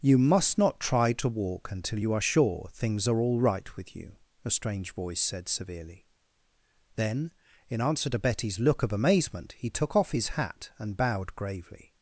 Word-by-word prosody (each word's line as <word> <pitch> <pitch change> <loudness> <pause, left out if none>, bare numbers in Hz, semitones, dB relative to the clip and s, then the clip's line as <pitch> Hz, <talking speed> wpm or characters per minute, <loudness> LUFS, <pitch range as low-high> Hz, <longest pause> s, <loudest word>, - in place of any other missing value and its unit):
"You 135 -1 +8
must 165 +8 +5
not 200 -2 +3
try 120 -2 +3
to 125 +2 -1
walk 100 -3 -5
until 95 +3 -5
you 110 +1 0
are 110 - 0
sure 95 - +2
things 105 -2 -2
are 115 -1 +3
all 120 0 +1
right 110 -7 0
with - - -13
you," - - -15 0.3
a - - -4
strange 95 -4 -1
voice 90 -1 -5
said 95 -3 -1
severely. 85 -1 -5 0.9
Then, 125 +9 -2 0.4
in 120 -2 -4
answer 145 +1 +1
to 120 - -1
Betty's 110 -5 -1
look 140 +1 +3
of 115 - 0
amazement, 170 - +2
he 120 - -7
took 150 +6 -2
off 205 - +4
his 110 - 0
hat - - -5
and 105 -2 -7
bowed 100 -7 -1
gravely. 95 -4 -10
110 Hz, 185 wpm, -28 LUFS, 95-130 Hz, 0.9 s, You